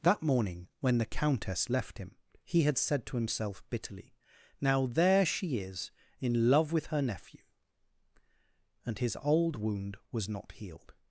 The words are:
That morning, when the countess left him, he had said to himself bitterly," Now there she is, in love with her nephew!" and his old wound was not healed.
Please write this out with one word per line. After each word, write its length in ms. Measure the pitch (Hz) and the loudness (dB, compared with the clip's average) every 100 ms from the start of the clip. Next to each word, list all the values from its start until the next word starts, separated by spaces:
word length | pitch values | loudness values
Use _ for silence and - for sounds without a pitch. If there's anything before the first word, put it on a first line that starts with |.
That 200 | 170 208 | 2 2
morning, 440 | 160 127 104 87 90 _ | 2 2 2 -4 -12 _
when 180 | 131 120 | 0 2
the 80 | |
countess 640 | 113 - 151 131 - 95 - | 2 2 2 0 -2 -4 -2
left 300 | 127 - - | -2 -4 -12
him, 180 | 90 - _ - | -12 -14 _ -20
he 200 | - 165 | 0 2
had 160 | 147 135 | 2 0
said 260 | - 143 | -2 -2
to 120 | - 123 | -2 -2
himself 460 | 113 - 107 98 - | -2 -2 -4 -6 -8
bitterly," 460 | 117 - 95 - _ _ - _ _ | -8 -6 -12 -14 _ _ -20 _ _
Now 260 | 139 135 131 | 0 2 0
there 400 | 123 185 196 190 | 2 4 4 2
she 320 | - 175 120 | -2 -2 -4
is, 320 | 95 92 - _ _ _ | -4 -8 -12 _ _ _
in 300 | 127 117 117 | 0 2 6
love 240 | 143 151 | 4 4
with 140 | 160 - | -2 -2
her 160 | 151 | -2
nephew!" 380 | 135 - - - _ _ _ _ _ _ _ _ _ _ _ _ _ _ | -2 -4 -12 -20 _ _ _ _ _ _ _ _ _ _ _ _ _ _
and 120 | - 107 | -8 -4
his 180 | 123 - | -4 -2
old 360 | 147 160 170 127 | 0 2 2 -2
wound 380 | 107 101 98 101 _ | -2 -2 -6 -10 _
was 160 | 117 98 | -6 -4
not 260 | 104 - | -8 -10
healed. 420 | - 101 78 - - _ | -14 -14 -14 -18 -20 _